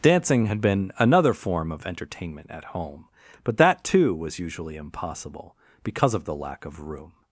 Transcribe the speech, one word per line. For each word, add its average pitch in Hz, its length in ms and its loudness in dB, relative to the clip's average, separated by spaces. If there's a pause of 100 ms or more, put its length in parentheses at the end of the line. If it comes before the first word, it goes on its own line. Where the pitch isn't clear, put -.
Dancing 147 460 4
had 107 160 -2
been 98 360 2
another 135 360 6
form 82 400 -2
of 76 140 -10
entertainment 82 640 -10
at 80 160 -14
home 78 420 -10 (360)
but 113 140 -2
that 170 240 6
too 156 320 4
was 80 240 -6
usually 82 380 -8
impossible - 800 -12 (260)
because 131 320 0
of 82 120 -4
the 78 100 -4
lack 71 300 -10
of 71 160 -14
room. 78 320 -14 (180)